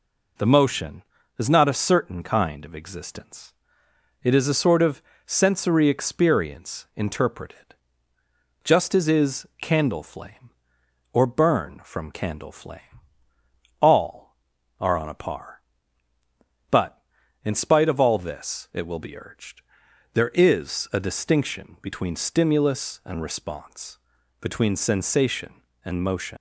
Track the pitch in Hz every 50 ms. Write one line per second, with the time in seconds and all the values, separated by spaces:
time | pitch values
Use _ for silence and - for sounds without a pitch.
0 | _ _ _ _ _ _ _ - 101 110 135 143 139 127 - - 82 78 82 90
1 | _ _ _ _ _ _ _ - 113 123 160 165 147 139 127 - - - 180 175
2 | - - 92 87 82 - - 110 95 80 73 71 78 78 82 76 80 - 85 85
3 | 82 - - - - _ - - - - _ _ _ _ _ _ _ _ _ _
4 | _ _ _ _ _ 123 127 139 127 143 135 - - 175 170 165 170 160 135 -
5 | _ _ _ _ _ - - - 196 196 196 - - 185 165 160 151 143 135 -
6 | - - - - 175 170 147 107 82 73 69 69 - - - - - _ _ -
7 | 107 104 - - 131 113 - - - - - - _ _ - _ _ _ _ _
8 | _ _ _ _ _ _ _ _ _ _ _ _ _ - 156 175 - - - 190
9 | 165 151 160 156 147 139 131 - - _ _ _ - - 165 156 151 131 85 78
10 | 76 - - - - - - _ - 117 _ _ _ _ _ _ _ _ _ _
11 | _ _ - 120 131 123 120 - 156 170 156 101 73 73 73 - - - - 90
12 | 82 76 - - 101 87 78 - - - - - - 80 78 - _ _ - -
13 | _ _ _ _ _ _ _ _ _ _ _ _ _ _ _ _ - 156 151 110
14 | 82 - - - - _ _ _ _ _ _ _ _ _ _ _ 104 92 90 80
15 | 78 78 73 _ - - 73 - - - - _ _ _ _ _ _ _ _ _
16 | _ _ _ _ _ _ _ _ _ _ _ _ _ _ - 120 92 - _ _
17 | _ _ _ _ _ _ _ _ _ 120 104 - - _ 160 156 160 160 139 135
18 | 135 120 113 98 90 82 73 69 - - - - - _ - 90 85 85 85 80
19 | 67 73 71 - - - - _ - - - - _ _ _ _ _ _ _ _
20 | _ _ _ 117 117 - - 175 180 180 123 87 71 - - - - - - 101
21 | 92 95 - - - - 165 147 131 - - - - - 85 _ - 101 - -
22 | - 90 82 - - - _ 165 170 160 151 151 143 143 135 - - - - -
23 | _ - 92 82 80 78 - - _ 85 76 73 - - _ - - - - _
24 | _ _ _ _ _ _ _ _ - 98 - - 117 107 98 - - - 107 95
25 | 87 - - 143 139 123 - - - - - _ _ _ _ _ _ 95 90 87
26 | 90 95 95 90 - - - -